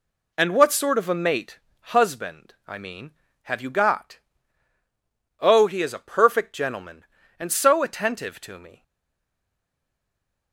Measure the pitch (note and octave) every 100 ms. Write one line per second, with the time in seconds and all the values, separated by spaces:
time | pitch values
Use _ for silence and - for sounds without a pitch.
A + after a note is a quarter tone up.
0 | _ _ _ - E3+ G3 D4 - C#4+ C4
1 | F3 F3 F3 B2+ - - _ _ - A#3+
2 | A3 B2+ G2 D#2 _ _ - G2+ G2 F2+
3 | C#3+ _ _ _ - A#2+ B2+ D#3+ G#3 D#3
4 | _ - _ _ _ _ _ _ _ _
5 | _ _ _ _ E3 A3+ G#3 F#3 D#3 A2
6 | _ - A#3 A3+ G#3 - C3+ A2 F2 E2
7 | _ _ _ _ E3+ - C4+ D#4+ C#4 -
8 | G#3+ A#3+ G#2+ - - F2+ F2 - _ _
9 | _ _ _ _ _ _ _ _ _ _
10 | _ _ _ _ _